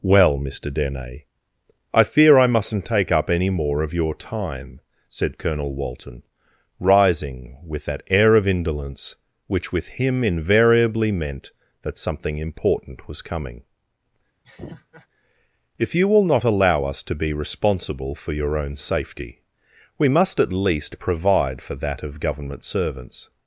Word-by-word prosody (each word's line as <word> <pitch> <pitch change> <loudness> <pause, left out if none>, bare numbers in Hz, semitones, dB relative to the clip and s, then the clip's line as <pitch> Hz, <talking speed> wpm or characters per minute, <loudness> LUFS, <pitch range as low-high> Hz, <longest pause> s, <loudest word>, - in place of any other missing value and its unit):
"Well, 95 -6 +5
Mister 70 +1 -5
Dene, 70 -2 -5 0.7
I - - +7
fear 150 -2 +7
I 130 - +6
mustn't 110 -5 0
take 105 -5 0
up 75 -2 +2
any 90 +2 +1
more 75 -5 -1
of 80 +1 -5
your 80 -2 -1
time," 65 +1 -8 0.3
said - - -3
Colonel 75 -3 -4
Walton, - - -8 0.6
rising, 75 -10 +2
with 75 -2 -7
that 75 0 -5
air 110 +4 +6
of 105 -3 +4
indolence 75 -7 -3 0.3
which - - -3
with - - -3
him 130 0 -1
invariably 110 +4 +4
meant 75 -8 -6 0.3
that - - -7
something 75 - -3
important 75 -4 -4
was - - -8
coming. 70 -8 -8 2.2
"If 115 - -2
you 185 +3 +3
will 210 -1 +5
not 155 - +2
allow 95 - +3
us 70 0 -3
to - - -4
be 75 0 -3
responsible 75 -3 -2
for - - -8
your 75 0 -2
own 70 -1 -5
safety, 70 - -4 0.6
we 150 - +4
must 180 +8 +3
at - - +2
least 90 -6 -1
provide 85 -7 +1
for - - -9
that 70 0 -6
of 75 0 -9
Government 70 -1 -5
servants." 65 -1 -4
80 Hz, 145 wpm, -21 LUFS, 70-100 Hz, 2.2 s, I